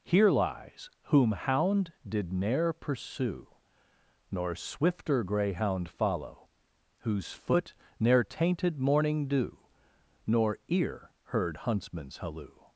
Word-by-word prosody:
Here 200 +4 +6
lies, - - -2
whom 135 -8 +5
hound 165 - +1
did 100 -5 -3
ne'er 125 - +1
pursue, 130 - -5 0.8
Nor 90 -2 -2
swifter 145 - 0
greyhound 100 -2 -1
follow, - - -3 0.5
Whose 105 -7 -3
foot - - 0 0.3
ne'er 120 +2 +6
tainted 175 0 0
morning 150 +2 +2
dew, 135 -3 -1 0.6
Nor 110 -1 +2
ear 175 +1 -1
heard 85 -3 -1
huntsman's 85 - -4
halloo. - - -9
125 Hz, 105 wpm, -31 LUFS, 100-160 Hz, 0.8 s, Here